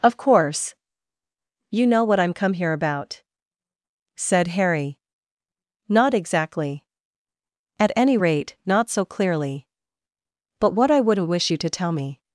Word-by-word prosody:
"Of 235 0 +4
course, 155 - +2 0.9
you 230 +3 +1
know 230 -1 +4
what 205 -4 +2
I'm 175 -1 +1
come 195 0 -1
here 170 -3 -2
about?" 155 - -4 0.9
said 180 -3 +1
Harry. 170 -7 -1 0.9
"Not 235 +5 +4
exactly; 160 -6 -2 0.9
at 210 0 +3
any 250 +1 +4
rate 165 -8 0
not 225 +5 +1
so 200 -4 -1
clearly 150 -9 -3 0.9
but 210 -2 +2
what 255 +6 +3
I 295 -2 +5
wouldn't 215 -8 +1
wish 175 0 0
you 165 - -1
to 165 +2 -3
tell 170 +1 -3
me." 140 -4 -7
180 Hz, 135 wpm, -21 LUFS, 160-220 Hz, 0.9 s, I